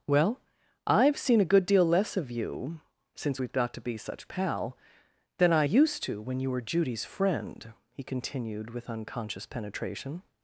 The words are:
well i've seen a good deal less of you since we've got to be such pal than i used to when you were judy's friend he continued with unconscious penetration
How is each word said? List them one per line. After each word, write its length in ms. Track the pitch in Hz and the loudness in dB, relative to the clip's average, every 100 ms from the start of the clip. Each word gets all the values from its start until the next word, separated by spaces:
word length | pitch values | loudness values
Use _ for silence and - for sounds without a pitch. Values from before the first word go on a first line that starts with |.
| - | 2
well 320 | 143 175 254 _ _ _ _ - | 2 2 -2 _ _ _ _ 2
i've 300 | 165 277 285 | 4 4 2
seen 220 | - 226 | 2 4
a 60 | |
good 200 | 175 196 | 6 4
deal 200 | 180 196 | 6 4
less 320 | 170 170 214 - | 6 4 2 -4
of 140 | 127 | -4
you 500 | 120 90 71 123 165 _ _ _ | -4 -4 -4 -6 -8 _ _ _
since 240 | - 147 131 | -4 -4 -2
we've 140 | 127 | -2
got 220 | 131 120 | 0 -2
to 80 | - | -2
be 160 | 123 113 | -6 -6
such 320 | - - - | -8 -10 -8
pal 500 | - 185 101 104 - _ _ _ _ _ - | -2 -2 -2 -4 -8 _ _ _ _ _ 0
than 140 | 175 | 4
i 120 | 165 | 4
used 420 | 143 208 311 - | 4 4 4 0
to 160 | - 107 | -6 -6
when 200 | 110 131 | -4 -2
you 100 | 131 | -2
were 100 | 127 | -2
judy's 440 | 117 170 139 113 | -2 0 0 -4
friend 680 | - - 196 123 98 - 113 - _ | -8 -2 0 0 -4 -10 -16 -18 _
he 100 | - | -14
continued 680 | 131 127 - 135 113 107 110 | -6 -6 -4 -6 -4 -6 -6
with 180 | 117 - | -8 -6
unconscious 580 | 113 107 127 107 - - | -8 -6 -6 -6 -8 -8
penetration 760 | 123 104 - 104 101 135 170 _ _ | -8 -8 -6 -6 -6 -8 -10 _ _